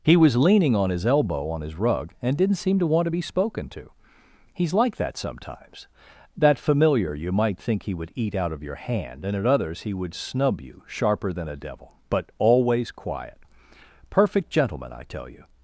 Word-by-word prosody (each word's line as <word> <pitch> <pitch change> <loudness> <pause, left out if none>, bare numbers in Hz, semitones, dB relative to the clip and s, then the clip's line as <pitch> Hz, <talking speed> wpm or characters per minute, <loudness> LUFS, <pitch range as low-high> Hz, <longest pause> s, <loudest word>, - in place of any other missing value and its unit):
He 165 +3 +7
was 155 -7 +6
leaning 160 - +5
on 100 -2 +1
his 90 +2 -3
elbow 125 - +1
on 80 -1 -5
his 80 +1 -9
rug, 115 +8 -1
and 125 +3 0
didn't 190 +5 +3
seem 195 0 +1
to 175 - +2
want 165 +2 +3
to 170 - -1
be 170 +1 -2
spoken 190 +5 -3
to. - - -15 0.6
He's 175 -2 -2
like 230 +2 +3
that - - -4
sometimes - - -11 0.5
that 150 -6 +5
familiar 145 - +3
you 85 +5 -6
might 105 -1 +1
think 110 -4 -3
he 100 - -5
would 80 -1 -9
eat 110 -4 -4
out 90 -4 -2
of 75 -2 -9
your 75 -1 -9
hand, 65 +2 -6
and 100 +1 -2
at 100 - -3
others 120 -11 +1
he 105 - -5
would 90 -3 -6
snub 130 +2 -1
you 65 -2 -18
sharper 105 -3 -1
than 85 -2 -6
a 75 - -8
devil 70 - -14 0.2
but - - -2
always 120 +1 +4
quiet. - - -9 0.7
Perfect 200 -2 +2
gentleman, 105 - -1
I - - -14
tell 60 - -11
you. - - -20
115 Hz, 205 wpm, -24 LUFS, -, 0.7 s, He